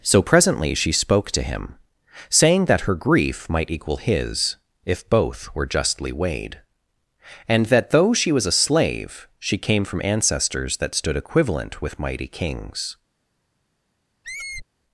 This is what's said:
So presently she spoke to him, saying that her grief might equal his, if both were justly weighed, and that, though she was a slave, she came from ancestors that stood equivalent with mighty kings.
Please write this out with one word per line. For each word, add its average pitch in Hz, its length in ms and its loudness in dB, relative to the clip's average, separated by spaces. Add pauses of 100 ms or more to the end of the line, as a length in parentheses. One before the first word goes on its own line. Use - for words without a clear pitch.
So 202 200 6
presently 160 520 4
she 80 180 -2
spoke - 400 0
to 69 120 -2
him, 60 320 -8 (540)
saying 175 360 4
that 113 160 4
her 98 140 0
grief 82 540 0
might 82 220 0
equal 76 280 -4
his, 62 600 -2 (280)
if - 240 -4
both 82 440 0
were 73 120 -2
justly 67 460 -2
weighed, 67 500 -6 (880)
and 113 200 4
that, 117 240 4
though 185 220 6
she 190 180 0
was 131 140 2
a 87 60 -2
slave, 73 760 0 (120)
she - 180 -2
came 101 280 0
from 90 180 -6
ancestors 87 760 -2
that - 180 -6
stood 73 220 -2
equivalent 76 640 -2
with - 180 -6
mighty 65 280 -6
kings. 64 680 -8 (2000)